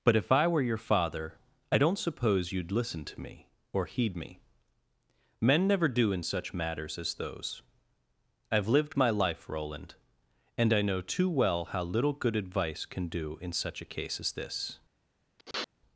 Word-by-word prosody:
But 120 -2 +7
if 110 - +1
I 150 +5 +7
were 165 -5 +3
your 115 -3 0
father, 85 -7 0 0.3
I - - +7
don't 165 +8 +4
suppose 105 - +1
you'd 90 -1 -4
listen 105 -8 -2
to - - -10
me, - - -14 0.2
or - - 0
heed 115 -7 -1
me. 80 - -9 1.0
Men 145 +11 +5
never 195 -5 +4
do 120 -6 +3
in 90 -3 -2
such - - -3
matters 80 -2 -4
as 85 -1 -2
those. - - -6 0.9
I've 105 -1 +3
lived 150 +5 +3
my 130 -3 +5
life, 95 -6 0
Roland, 75 -1 -7 0.6
and 115 -1 +4
I 105 -2 +5
know 95 -2 0
too 180 - +1
well 90 - +2
how 90 +1 -3
little 115 +12 +1
good 120 -5 -1
advice 90 -5 -2
can 90 -2 -5
do 80 -2 -5
in 90 0 -7
such 85 - -2
a - - -13
case - - -4
as - - -1
this. - - -5
105 Hz, 175 wpm, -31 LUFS, 85-125 Hz, 1.0 s, But